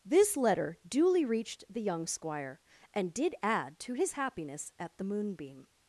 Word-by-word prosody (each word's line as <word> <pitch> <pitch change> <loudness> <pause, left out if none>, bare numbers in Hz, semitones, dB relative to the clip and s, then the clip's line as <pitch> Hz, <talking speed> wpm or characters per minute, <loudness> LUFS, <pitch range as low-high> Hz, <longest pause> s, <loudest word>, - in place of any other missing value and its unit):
This 405 +5 +7
letter 185 - +2
duly 335 - +5
reached 230 -2 -2
the 230 +4 -5
young 170 -6 -2
Squire, 150 -5 -4 0.3
and 185 -4 -1
did 330 +9 0
add 200 -8 +1
to 245 - -6
his 370 +3 +1
happiness 170 - -5
at 175 -2 -10
the 190 - -5
Moonbeam. 190 -9 -5
205 Hz, 165 wpm, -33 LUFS, 165-265 Hz, 0.3 s, This